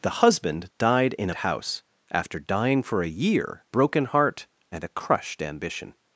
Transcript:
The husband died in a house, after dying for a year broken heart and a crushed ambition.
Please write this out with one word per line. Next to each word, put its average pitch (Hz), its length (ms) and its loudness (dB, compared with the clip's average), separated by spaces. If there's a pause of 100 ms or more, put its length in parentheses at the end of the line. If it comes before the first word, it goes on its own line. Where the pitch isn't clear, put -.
The - 200 0
husband 90 580 2
died 123 340 4
in 95 160 -2
a 85 60 -4
house, - 480 -4 (280)
after 85 280 -2
dying 113 440 0
for 101 180 -2
a 85 80 -2
year 147 640 -2
broken 143 320 4
heart 147 400 0 (260)
and 82 120 -8
a 85 60 -10
crushed - 520 -2
ambition. 78 540 -8 (200)